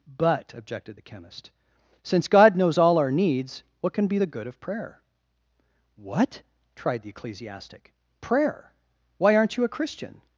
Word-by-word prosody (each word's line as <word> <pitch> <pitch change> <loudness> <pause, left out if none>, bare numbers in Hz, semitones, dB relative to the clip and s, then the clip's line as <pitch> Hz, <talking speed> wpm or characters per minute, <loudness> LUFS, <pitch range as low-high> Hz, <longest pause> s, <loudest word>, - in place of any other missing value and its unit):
"But," 160 +2 -2
objected 110 -2 -13
the 110 - -26
chemist, 90 -6 -19 0.5
"since 175 -4 0
God 205 0 +8
knows 180 -2 +1
all 170 0 +5
our 140 -3 +1
needs, 135 -5 -2 0.2
what 180 - -3
can 210 -1 0
be 200 0 -2
the 200 -1 +1
good 115 -7 -11
of 125 - -15
prayer?" - - -10 0.9
"What!" - - -3 0.3
tried 115 - -5
the 105 - -15
ecclesiastic, 105 -2 -15 0.3
"prayer! - - -2 0.4
Why, 205 +4 +5
aren't 220 0 +2
you 245 - 0
a - - 0
Christian?" 310 +4 -9
160 Hz, 155 wpm, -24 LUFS, -, 0.9 s, God